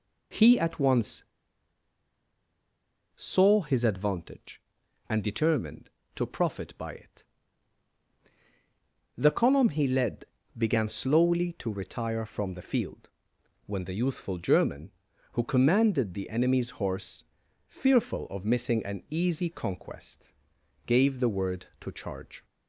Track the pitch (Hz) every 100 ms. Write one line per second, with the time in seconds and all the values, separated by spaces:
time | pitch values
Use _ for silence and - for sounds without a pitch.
0 | _ _ _ - 226 240 165 - 139 127
1 | 110 - _ _ _ _ _ _ _ _
2 | _ _ _ _ _ _ _ _ _ _
3 | _ - - - 190 208 165 127 113 95
4 | 101 92 - - - - _ _ _ _
5 | _ 110 101 - 160 147 78 - - _
6 | _ - 123 - 180 - 82 - 82 73
7 | - - _ _ _ _ _ _ _ _
8 | _ _ _ _ _ _ _ _ _ _
9 | _ - 143 - 247 277 240 147 139 127
10 | 120 80 - _ _ 113 110 113 107 -
11 | 131 156 170 175 175 - 117 98 92 -
12 | 113 113 110 - 98 92 - 127 87 -
13 | - _ _ _ _ _ - 98 90 95
14 | 127 - - 90 87 160 139 73 85 _
15 | _ _ _ - 117 131 135 196 226 151
16 | 104 95 95 113 127 131 120 - 98 95
17 | - - _ _ _ _ _ - 262 262
18 | - 87 76 98 101 120 - 113 - 101
19 | _ 160 180 160 175 - 104 92 - -
20 | - - - _ _ _ _ _ - 120
21 | 139 131 123 98 92 92 - _ - -
22 | - 69 64 - _ _